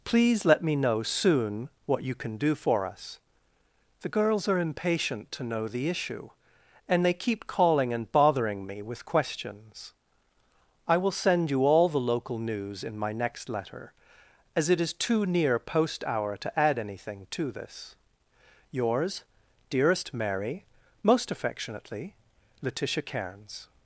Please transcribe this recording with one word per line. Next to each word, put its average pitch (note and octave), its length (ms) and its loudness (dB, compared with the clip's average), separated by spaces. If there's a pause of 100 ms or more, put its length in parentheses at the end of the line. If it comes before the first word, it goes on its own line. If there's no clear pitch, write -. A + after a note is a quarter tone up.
Please A#3 420 4
let D#3 180 6
me D#3 120 2
know A#2+ 280 2
soon A#2+ 640 0 (160)
what C3 180 0
you B2+ 120 -4
can A2 220 -8
do D3 180 0
for G#2+ 320 0
us: - 320 -12 (800)
the - 80 -8
girls G#3+ 380 0
are F#3+ 100 2
impatient D#3+ 760 -2
to - 100 -8
know A2+ 240 -2
the B2 220 -4
issue, D3 400 -8 (600)
and F3+ 160 4
they F3 80 4
keep A3 320 -2
calling D3 480 4
and A#2 180 -4
bothering B2 540 4
me G2 160 -10
with A#2 240 -10
questions. - 880 -4 (920)
I E3 100 4
will F#3+ 140 0
send F3 400 2
you C3+ 140 2
all D#3+ 220 6
the D3+ 120 0
local A#2+ 400 -2
news G2+ 440 -6
in A2 140 -8
my G#2+ 160 -2
next A#2 340 -4
letter, - 460 -10 (640)
as D#3 140 0
it E3+ 120 4
is E3+ 100 -2
too G#3+ 360 0
near D#3+ 320 2
post - 480 -2
hour G#2+ 280 -2
to - 240 -4
add D3 200 4
anything G2+ 520 -10
to D3 200 -4
this. - 440 -14 (760)
Yours, B2+ 520 0 (460)
dearest D3 460 2
Mary, G#2+ 500 -4 (380)
most A#3 260 4
affectionately. A#2 840 -8 (500)
Letitia C3 400 -4
Cairns." G2+ 640 -10 (180)